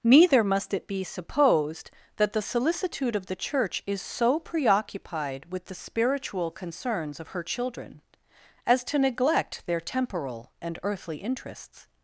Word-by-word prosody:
Neither 265 +1 +9
must 195 0 0
it 195 - -2
be 195 -1 -3
supposed 175 - +2 0.2
that 210 -1 +2
the 215 - +1
solicitude 270 - 0
of 190 -2 -2
the 185 - -3
Church 245 +2 -1
is 200 -1 -2
so 245 - +2
preoccupied 195 - -1
with 185 -1 -5
the 190 - -10
spiritual 230 -5 -1
concerns 170 - -5
of 165 - -10
her 175 -2 -5
children 245 +7 -5 0.6
as 245 +1 +4
to 290 - 0
neglect 270 +3 +2
their 170 -1 -1
temporal 155 - -4
and 170 -1 -6
earthly 185 -6 -4
interests. 245 - -7
200 Hz, 145 wpm, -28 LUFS, 175-255 Hz, 0.6 s, Neither